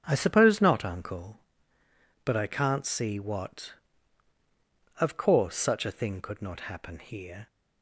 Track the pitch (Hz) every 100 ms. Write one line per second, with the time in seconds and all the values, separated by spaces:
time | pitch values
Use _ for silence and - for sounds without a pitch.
0 | - 143 180 214 220 202 196 120 98 87
1 | - 90 92 107 _ _ _ _ _ _
2 | _ _ - 113 104 - 139 135 - -
3 | 113 101 101 101 92 - - - _ _
4 | _ _ _ _ _ _ _ _ _ -
5 | 160 - - 156 90 - - 110 110 -
6 | 110 92 - 104 98 85 - 90 - 82
7 | - 107 90 90 110 _ _ _